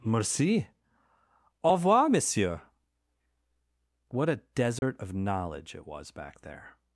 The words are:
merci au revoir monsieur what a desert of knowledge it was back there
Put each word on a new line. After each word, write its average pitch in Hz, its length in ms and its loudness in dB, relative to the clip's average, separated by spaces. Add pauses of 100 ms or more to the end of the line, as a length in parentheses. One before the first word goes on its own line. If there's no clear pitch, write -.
merci 135 640 0 (960)
au 185 100 6
revoir 202 360 4
monsieur 101 500 2 (1500)
what 139 200 0
a 135 120 -2 (140)
desert 127 440 -2
of 92 140 -10
knowledge 92 640 -4
it 76 100 -16
was 73 240 -14
back 73 320 -16
there - 380 -18 (160)